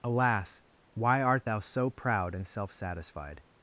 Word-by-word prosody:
Alas! 120 -6 +1 0.3
why 120 +4 +4
art 130 0 +3
thou 110 -3 -1
so 125 +6 0
proud 115 -8 -1
and 95 +1 -7
self 100 +1 -5
satisfied?" 85 -5 -9
110 Hz, 150 wpm, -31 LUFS, 90-125 Hz, 0.3 s, why